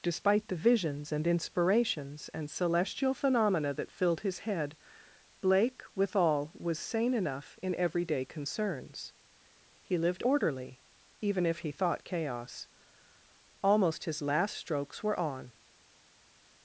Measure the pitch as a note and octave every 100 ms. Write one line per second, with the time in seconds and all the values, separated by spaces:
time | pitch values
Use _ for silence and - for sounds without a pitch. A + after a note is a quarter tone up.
0 | F3 - G3+ G#3 - E3+ G#3 A#3 E3+ C#3+
1 | D3 D3+ E3 F3 - - F3 A3 A#3 -
2 | C#3 D3 - D#3+ D3 - F3 E3+ F#3 -
3 | C4+ C4+ C#4 B3+ G#3+ F3+ D3 C#3 - -
4 | F3+ E3 G3+ - A3+ F#3 D3 - - -
5 | - - _ _ F#3+ F#3+ A#3+ - - -
6 | G3 G3+ E3+ D3 D3+ - E3+ D#3+ - A3
7 | A#3+ B3 E3+ C3+ - - F#3+ - F3 F3
8 | E3+ C#3 C3+ D#3+ C#3+ - G#3+ C#3 C#3 -
9 | - _ _ _ _ _ _ _ - F3
10 | E3+ F3+ B3 C#4+ F#3 C3 B2+ B2+ _ _
11 | _ _ G3+ F#3+ E3+ E3+ D#3 - F3+ D3
12 | - F3 D3+ A#2+ A#2+ - - _ - _
13 | - _ _ _ _ _ G3 G#3+ F3+ D#3+
14 | - D3 C#3+ D3+ G#3 - - C#3+ C#3+ -
15 | G#3 - D#3+ C3 C3 _ _ _ _ _
16 | _ _ _ _ _ _